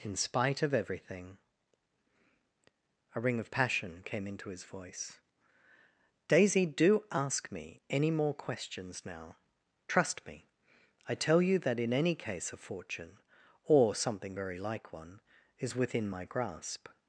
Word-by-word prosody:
"In 105 -3 -7
spite 130 - +1
of 150 -2 +1
everything." 95 -3 -4 1.8
A - - -4
ring 120 0 +1
of 110 - -9
passion 110 -9 0
came 100 -2 -6
into 100 +1 -10
his 90 -2 -10
voice. 95 -1 -10 1.1
"Daisy, 190 -1 +7
do 180 +7 +5
ask 135 0 -1
me - - -12
any 145 +3 +2
more 150 -2 +1
questions 95 -9 -8
now. 80 -4 -13 0.5
Trust - - +2
me! - - -17 0.6
I - - -2
tell 160 +3 +5
you 190 +1 +4
that 125 -7 -1
in 120 0 0
any 165 +6 +3
case - - -6
a - - -12
fortune, - - -10 0.5
or - - +7
something 95 -1 -3
very 95 -2 -6
like 105 +2 -7
one, 85 +6 -15 0.4
is 125 -2 -5
within 120 -4 -1
my 90 -2 -7
grasp." 110 -6 -6
115 Hz, 140 wpm, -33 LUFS, 95-140 Hz, 1.8 s, Daisy